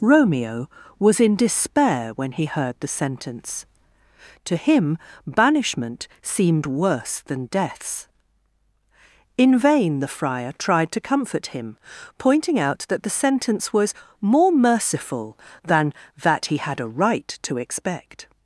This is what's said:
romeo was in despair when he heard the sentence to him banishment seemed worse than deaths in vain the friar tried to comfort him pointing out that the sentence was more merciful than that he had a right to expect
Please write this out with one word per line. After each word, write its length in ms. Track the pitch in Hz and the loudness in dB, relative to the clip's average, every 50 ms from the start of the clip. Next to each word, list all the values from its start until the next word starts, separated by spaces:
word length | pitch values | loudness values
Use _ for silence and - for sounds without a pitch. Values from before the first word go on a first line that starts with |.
romeo 640 | 214 220 294 311 285 196 151 127 117 113 113 117 127 - - - - - _ | 6 6 6 6 6 4 2 0 -2 -4 -6 -8 -8 -10 -14 -20 -20 -20 _
was 220 | _ 196 214 214 - | _ 4 4 6 6
in 160 | 240 214 208 | 4 4 4
despair 760 | 190 240 220 - - - - _ 294 285 240 156 123 117 113 110 | 2 2 0 0 -2 -4 -2 _ 2 2 2 2 0 -4 -6 -6
when 160 | - 135 131 | -6 -6 -6
he 140 | 127 - 160 | -4 -4 -4
heard 300 | 151 - 156 135 123 123 _ | -2 -2 -4 -4 -4 -4 _
the 80 | - | -8
sentence 800 | 139 - - 147 135 135 - - 135 120 113 - - - - - _ _ _ _ _ _ _ _ _ _ _ - - - _ _ | -8 -4 -4 -4 -4 -4 -8 -10 -12 -12 -12 -12 -12 -12 -12 -12 _ _ _ _ _ _ _ _ _ _ _ -20 -20 -20 _ _
to 100 | - 180 | -4 -4
him 420 | 160 - 285 320 269 170 143 160 - - - - - _ | 0 2 4 4 4 4 2 -2 -4 -6 -20 -20 -16 _
banishment 800 | - 131 - 226 269 311 302 233 - - 139 120 117 120 - - _ _ _ _ | -2 2 4 4 4 4 2 0 -2 -4 -6 -6 -8 -10 -14 -16 _ _ _ _
seemed 420 | - - - 190 170 165 156 147 | -6 -2 0 2 2 2 2 0
worse 560 | 151 131 143 180 196 156 117 - - - - | -2 -2 0 0 0 0 -2 -4 -8 -10 -10
than 240 | _ - 139 131 127 | _ -8 -8 -8 -8
deaths 640 | 113 - 196 185 - - - - - - - - _ _ _ _ _ _ _ _ _ _ _ _ _ _ _ _ _ _ _ _ _ _ _ _ _ _ | -4 -2 -2 -2 -4 -6 -12 -12 -10 -10 -12 -14 _ _ _ _ _ _ _ _ _ _ _ _ _ _ _ _ _ _ _ _ _ _ _ _ _ _
in 200 | - 254 262 262 | 4 4 4 4
vain 420 | 240 247 285 302 285 208 165 147 139 | 4 4 4 4 4 2 2 0 -2
the 80 | 139 | -4
friar 460 | 139 - - 156 139 127 123 120 127 139 | -6 -6 -6 -4 -4 -4 -4 -6 -10 -10
tried 380 | - - - 180 165 165 - | -6 0 2 2 2 2 0
to 80 | - 220 | -4 -8
comfort 480 | - - 269 285 254 - - 151 - | -2 0 -2 -2 -2 -2 -6 -6 -6
him 300 | - - 131 113 110 107 _ _ - - - - - _ | -6 -10 -10 -10 -10 -14 _ _ -20 -20 -20 -20 -20 _
pointing 420 | _ - 262 277 311 302 - 311 220 | _ 2 2 2 2 2 0 0 0
out 260 | 147 139 147 _ - - | 0 0 -2 _ -4 -6
that 140 | 190 - - | -6 -4 -4
the 60 | 208 | -6
sentence 640 | - - - 269 269 254 - - 214 190 - - | -4 0 0 0 0 0 0 -2 -2 -2 -4 -2
was 220 | - 208 208 208 - - - _ _ _ | 0 0 0 0 -4 -10 -20 _ _ _
more 320 | 208 202 233 302 359 381 | 0 2 4 4 4 4
merciful 840 | 339 277 240 240 233 220 - - - 139 - - 143 120 110 110 107 _ - - - - _ | 4 4 4 4 2 2 0 -2 -4 -6 -6 -8 -8 -8 -8 -10 -14 _ -20 -20 -20 -18 _
than 300 | 160 165 156 151 147 147 - - - _ - | 0 2 2 2 0 -4 -8 -20 -20 _ 0
that 260 | - 170 156 - - | 2 2 2 2 0
he 100 | - 156 | -4 -4
had 220 | 143 - 147 143 135 | -4 -4 -6 -6 -6
a 80 | 123 | -8
right 400 | 110 113 135 190 226 220 - - - - - - | -8 -2 0 0 0 0 -2 -6 -12 -14 -12 -8
to 140 | - 147 | -6 -6
expect 680 | 120 123 - - - _ 190 180 - _ _ - - - _ _ _ _ | -6 -6 -8 -10 -8 _ -8 -8 -8 _ _ -20 -20 -20 _ _ _ _